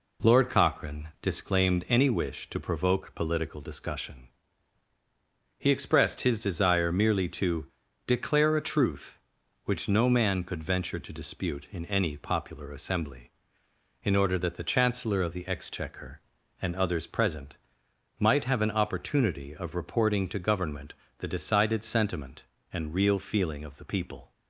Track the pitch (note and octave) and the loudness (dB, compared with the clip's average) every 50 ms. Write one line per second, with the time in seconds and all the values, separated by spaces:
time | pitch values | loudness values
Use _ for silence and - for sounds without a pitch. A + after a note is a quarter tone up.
0 | _ _ _ _ - A2+ A#2 C3 B2+ - - G#2 F2 D#2 D2 - - D2 D2 D2 | _ _ _ _ 6 6 6 6 4 4 4 4 4 4 2 -2 -8 -8 -6 -8
1 | D2+ D2+ - _ - F#2+ F2 - - - G2 F#2+ F#2 F#2 F#2 F2+ F2+ - A#2 A#2+ | -8 -10 -14 _ -2 -2 -2 -2 -4 0 2 4 4 4 2 2 2 2 2 2
2 | C#3 C#3 A2+ F2 D2+ C#2 - - - - - F2+ - - E2+ D2+ F2 F#2 F#2+ F#2+ | 4 2 2 0 -2 -2 -4 -10 -12 -6 -6 -6 -2 -2 -2 2 2 2 2 2
3 | - - - - E2+ D#2+ E2 D#2+ D#2+ D2 - D#2 C#2 D2+ D2+ - - - D2+ C#2+ | -2 -10 -6 -4 -2 0 0 -2 -2 -4 -6 -12 -10 -10 -10 -8 -6 -6 -6 -6
4 | - - C#2+ B1+ B1 A#1+ _ _ _ _ _ _ _ _ _ _ _ _ _ _ | -8 -10 -12 -16 -20 -20 _ _ _ _ _ _ _ _ _ _ _ _ _ _
5 | _ _ _ _ _ _ _ _ _ _ _ _ - C#3 C#3+ - - - - C#3+ | _ _ _ _ _ _ _ _ _ _ _ _ 2 2 2 2 2 2 4 4
6 | A2+ F#2+ - - - B2+ A#2 A2 - G2+ F2 - G2+ F2+ F2 F2 E2+ E2+ F2 F#2+ | 4 4 0 0 0 0 0 2 0 -2 2 4 4 4 4 4 4 2 2 2
7 | G#2+ A2 G#2+ G2 F#2 E2+ - - G2+ F2+ E2+ D#2+ D2 - _ _ _ _ _ _ | 4 4 4 2 0 -2 -2 -2 0 0 0 -2 -4 -8 _ _ _ _ _ _
8 | _ - B2 A#2+ - - D3+ D3 D3+ D#3 D#3 D3+ D3+ - - D3+ C3 F2 C#2+ - | _ 0 0 0 0 0 2 4 4 4 2 0 -2 0 2 2 2 2 0 -6
9 | - - - _ _ _ _ _ _ _ _ _ _ - G2+ - - - G2 G#2+ | -14 -18 -20 _ _ _ _ _ _ _ _ _ _ -2 -2 -2 0 2 2 4
10 | A#2+ B2+ B2 A#2+ A2+ G2+ F#2+ F#2 E2+ - F#2 D#2+ D#2 E2+ F#2 F2+ F2+ - - E2+ | 4 4 4 4 4 2 2 0 -2 -4 -6 -6 -2 0 0 0 0 -4 -6 -8
11 | - - D#2+ - - - - _ G2 F2 D2 D2 - - - F2+ E2+ - G2+ G2 | -8 -8 -10 -8 -8 -8 -6 _ -4 -4 -4 -4 -8 -10 -8 -8 -6 -2 0 0
12 | F#2+ D#2+ D2 C#2+ - - F#2 E2+ - - D#2 C#2 D2 C#2+ D2 C2+ - - F#2+ F2 | 0 0 -2 -6 -4 -2 -2 -2 -2 -6 -12 -12 -10 -10 -10 -10 -4 -2 -2 -2
13 | D#2+ - C2 B1 A#1+ _ _ _ _ _ _ _ _ _ _ _ _ _ _ _ | -2 -4 -8 -14 -18 _ _ _ _ _ _ _ _ _ _ _ _ _ _ _
14 | _ G2+ G2 G2+ G2 F#2 F#2 F2+ F2+ F2 - - - - - B2+ B2+ B2 A#2+ - | _ 2 4 4 4 2 2 0 0 -2 -2 -4 -6 0 2 2 2 2 0 -2
15 | - A2+ G2+ F#2+ F2+ E2+ D#2+ F2+ F2 - F#2 - - - - - D#2+ C#2+ - - | -2 0 0 0 0 0 -2 -6 -6 -6 -6 -6 -6 -12 -6 -6 -8 -8 -8 -12
16 | - C2+ C#2 - _ _ _ _ _ _ _ _ - F2+ E2+ F#2+ F#2+ E2+ F2 E2 | -14 -14 -16 -18 _ _ _ _ _ _ _ _ -4 -4 0 0 0 0 0 -2
17 | D#2 - - - A2+ G2 D#2+ D2 C#2+ C#2 - _ _ _ _ _ _ _ _ _ | -4 -4 -2 0 0 0 -2 -6 -10 -14 -18 _ _ _ _ _ _ _ _ _
18 | _ _ _ _ G#2 G#2+ B2 D3 - B2 C3 A2 G#2+ G#2+ G#2 A2 G#2 - A2+ - | _ _ _ _ 2 2 2 2 2 0 0 2 0 0 2 0 0 0 -2 -6
19 | - - - C#3+ B2+ F#2+ D#2 C#2+ C#2 C#2 D2+ D#2+ F#2 E2 - F2 E2+ - - A#2 | -6 -2 0 2 2 2 0 -4 -8 -10 -8 -8 -8 -4 -4 -6 -6 -2 0 0
20 | A2 G#2+ G#2 G2+ F#2+ E2 - G2 F2 A2 G#2+ F#2 F#2 D#2 D2 C#2 C#2 C#2+ - _ | 2 2 2 0 0 -2 -4 -4 0 0 0 0 0 -4 -4 -8 -10 -12 -16 _
21 | _ _ _ _ - D#2+ F2 F2 - - G#2+ G2+ G#2+ G#2+ A2+ G#2+ - - - A2+ | _ _ _ _ -6 -6 -4 -4 -2 0 2 2 2 2 0 -4 -4 -2 0 0
22 | G#2+ F#2+ - D#2 C#2 B1+ - - - _ _ _ _ _ - F2 D#2+ D2+ D#2 F#2 | 0 0 -2 -6 -8 -10 -14 -18 -20 _ _ _ _ _ -6 -4 -4 -2 0 2
23 | G2+ G2+ G2+ F#2+ - - - G#2 F#2 D#2+ D2+ D2 D2 D2 D2 - F2 - - F#2+ | 4 4 4 2 -2 -2 0 0 0 0 -2 -6 -8 -10 -12 -14 -10 -4 -4 -4
24 | E2 - C#2 C2+ - _ _ _ _ | -4 -4 -10 -16 -16 _ _ _ _